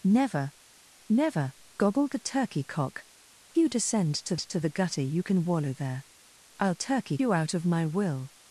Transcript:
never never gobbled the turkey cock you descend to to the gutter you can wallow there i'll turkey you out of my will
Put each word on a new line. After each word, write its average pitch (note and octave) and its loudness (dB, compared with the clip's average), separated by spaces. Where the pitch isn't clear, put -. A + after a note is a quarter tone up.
never F#3+ 2
never A3 2
gobbled A#3+ 2
the C4 -4
turkey A#3+ -2
cock - -6
you E4 4
descend G#3 0
to - -4
to - -6
the D#3 0
gutter E3 -2
you D#3 -2
can F#3 2
wallow D#3 -2
there C3 -6
i'll F#3+ 2
turkey A3 -2
you B3+ 2
out D#3+ 0
of E3+ -2
my E3 2
will D3+ -2